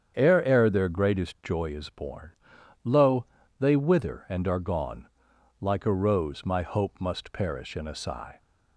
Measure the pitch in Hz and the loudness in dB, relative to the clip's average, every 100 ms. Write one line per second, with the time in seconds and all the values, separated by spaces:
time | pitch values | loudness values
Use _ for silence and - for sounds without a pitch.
0 | _ - 143 180 131 127 113 98 92 85 | _ 2 4 4 4 4 6 4 0 2
1 | 101 98 90 - - 82 82 76 73 - | 2 2 -2 -6 -4 -4 -2 -6 -12 -12
2 | 71 73 78 _ _ - - _ 120 143 | -12 -12 -18 _ _ -20 -20 _ 0 4
3 | 139 127 - _ _ _ 135 143 147 175 | 4 2 -4 _ _ _ 2 2 2 0
4 | 78 - - 92 92 90 87 85 67 58 | 0 -10 -6 -4 0 -2 -2 -4 -4 -10
5 | - _ _ _ _ _ 98 98 113 95 | -18 _ _ _ _ _ -4 -2 0 2
6 | 104 101 78 69 92 92 87 104 98 _ | 2 2 0 -6 -4 -4 -2 -4 -4 _
7 | 90 87 - - 92 65 - - 78 73 | -6 -6 -10 -6 -4 -6 -8 -10 -10 -8
8 | - 62 - - _ _ _ | -10 -10 -12 -18 _ _ _